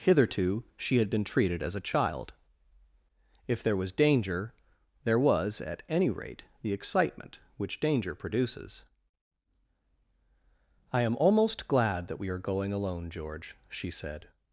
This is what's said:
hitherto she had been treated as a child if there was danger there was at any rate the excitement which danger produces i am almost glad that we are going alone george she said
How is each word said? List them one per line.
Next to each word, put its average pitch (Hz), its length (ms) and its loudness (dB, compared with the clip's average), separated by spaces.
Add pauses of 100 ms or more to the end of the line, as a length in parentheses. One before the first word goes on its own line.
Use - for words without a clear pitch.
hitherto 113 600 4 (140)
she - 200 0
had 107 140 4
been 107 120 2
treated 90 380 0
as 80 140 -4
a 104 40 -4
child 85 540 -2 (1120)
if 120 140 -2
there 107 160 2
was 95 140 0
danger 113 640 2 (480)
there 113 160 2
was 104 420 2
at - 260 -8
any 170 220 2
rate 60 360 -8 (180)
the 104 100 -2
excitement - 640 -4 (200)
which 98 220 -6
danger 123 360 0
produces - 680 -4 (2000)
i 123 120 2
am 113 140 2
almost 214 500 2
glad 101 400 2
that - 120 -8
we 95 120 -4
are 92 80 -2
going 98 340 -2
alone 92 380 -4
george 78 480 -10 (120)
she - 220 -8
said 78 380 -10 (240)